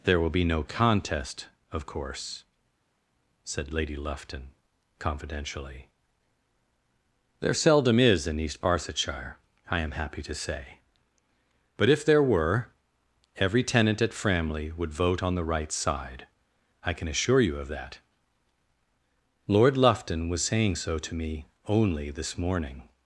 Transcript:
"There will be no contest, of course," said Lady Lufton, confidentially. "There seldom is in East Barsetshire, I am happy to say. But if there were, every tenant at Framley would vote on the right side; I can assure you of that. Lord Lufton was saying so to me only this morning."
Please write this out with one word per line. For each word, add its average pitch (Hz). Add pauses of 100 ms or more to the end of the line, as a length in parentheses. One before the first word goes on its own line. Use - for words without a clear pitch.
"There 90
will 82
be 90
no 80
contest, 101 (240)
of 78
course," - (1000)
said 76
Lady 76
Lufton, 71 (480)
confidentially. 73 (1500)
"There -
seldom 127
is 98
in 78
East 78
Barsetshire, 76 (300)
I 87
am 78
happy 76
to 78
say. 69 (1000)
But 104
if 151
there 151
were, 104 (640)
every 98
tenant 110
at 110
Framley 80
would 82
vote 90
on 90
the 87
right 80
side; 65 (560)
I 87
can 85
assure 123
you 78
of 69
that. 69 (1500)
Lord 117
Lufton 104
was 85
saying 110
so 82
to -
me 78 (220)
only 90
this 73
morning." 82 (180)